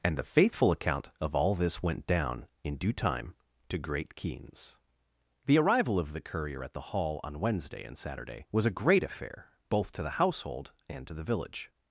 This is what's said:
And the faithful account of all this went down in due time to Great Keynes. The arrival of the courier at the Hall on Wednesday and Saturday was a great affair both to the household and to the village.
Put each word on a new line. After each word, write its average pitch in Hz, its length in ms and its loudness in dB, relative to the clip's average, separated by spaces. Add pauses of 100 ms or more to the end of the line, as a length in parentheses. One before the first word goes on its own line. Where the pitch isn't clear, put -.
And 160 140 2
the - 60 -2
faithful - 480 6
account 78 480 0
of 76 160 -2
all 82 200 4
this 85 280 0
went - 240 -2
down 69 400 0 (160)
in 71 140 -4
due - 160 0
time 65 420 -2 (340)
to 90 80 -2
Great 73 380 -4
Keynes. - 600 -10 (680)
The 139 120 6
arrival 156 420 4
of 73 140 -2
the 76 80 -4
courier 73 420 -4
at 65 100 -10
the - 180 -8
Hall 80 320 0
on 73 160 -8
Wednesday 87 440 -2
and 57 140 -10
Saturday 58 540 -8
was 104 140 2
a 113 60 6
great 143 320 4
affair - 460 -10 (200)
both 104 240 0
to - 100 -6
the 73 80 -4
household 71 640 -2 (160)
and 65 180 -10
to 82 60 -10
the 80 100 -6
village. - 480 -4 (180)